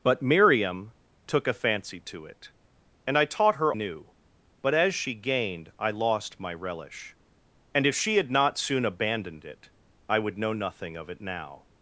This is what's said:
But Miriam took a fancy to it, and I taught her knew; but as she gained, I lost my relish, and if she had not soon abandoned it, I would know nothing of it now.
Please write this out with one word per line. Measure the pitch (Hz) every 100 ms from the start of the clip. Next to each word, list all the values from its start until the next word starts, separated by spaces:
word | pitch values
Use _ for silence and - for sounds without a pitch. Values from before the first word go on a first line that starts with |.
But | 127 127
Miriam | 131 170 208 123 95 90 107 - _ _ -
took | 147 -
a |
fancy | 120 117 104 - 90
to | - 87
it, | 78 - - _ _ _ _ _
and | - 147
I |
taught | 151 - 214 139
her | 156
knew; | 107 104 78 - _ _ _ _ _
but | 135
as | 151 190
she | 185 -
gained, | 110 113 131 107 87 80 -
I | 107
lost | 107 113 107 - -
my | 92
relish, | 85 92 85 71 - - - _ _ _ _ _
and | 143 139
if |
she | 127 220 214
had | 139
not | 135 143 -
soon | - 135
abandoned | 117 90 107 113 92 78
it, | 76 - - _ _ _ -
I | 110
would | 107 95
know | 110
nothing | 110 98 - 90 82
of | 80
it | 90
now. | 98 87 73 69 _ _